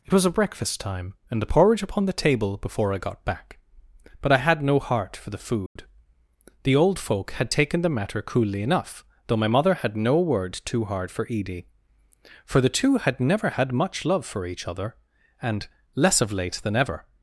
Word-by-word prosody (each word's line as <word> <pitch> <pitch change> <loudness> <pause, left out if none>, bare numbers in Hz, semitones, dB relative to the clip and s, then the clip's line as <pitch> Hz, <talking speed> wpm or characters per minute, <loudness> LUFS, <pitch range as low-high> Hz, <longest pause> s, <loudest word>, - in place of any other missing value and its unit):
It - - -6
was 195 -1 +7
a - - +5
breakfast 200 +3 -1
time 95 -1 -8 0.2
and 115 -3 -3
the - - -1
porridge 210 - +5
upon 195 +1 -1
the 190 - -1
table 110 - +1
before 100 -1 -2
I - - -2
got - - -9
back, - - -7 0.6
but 140 - +1
I 135 - +9
had 165 +3 +3
no 140 0 +3
heart 120 -8 -3
for - - -13
the 100 - -8
food. 105 -5 -6 0.8
The 135 0 +4
old 175 +5 +4
folk 100 -3 -3
had 130 -3 -3
taken 150 +6 +2
the 180 - +2
matter 105 -6 -4
coolly 105 -4 -1
enough, - - -2 0.2
though 115 - +1
my 110 0 +2
mother 140 +11 +4
had 120 -8 -4
no 120 +9 +3
word 95 - -1
too 115 -3 -2
hard 95 -4 -5
for 115 - -5
Edie; 95 -6 -6 0.8
for - - +3
the 130 -1 +4
two 270 - +3
had 135 - -1
never 205 - +2
had 130 0 -1
much 150 +10 -1
love 185 +5 +1
for 90 - -6
each 90 0 -8
other, 95 +6 -7 0.5
and 110 -5 -4 0.3
less - - +6
of 105 - 0
late 90 -2 -4
than - - -2
ever. - - 0
125 Hz, 205 wpm, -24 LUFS, 100-165 Hz, 0.8 s, I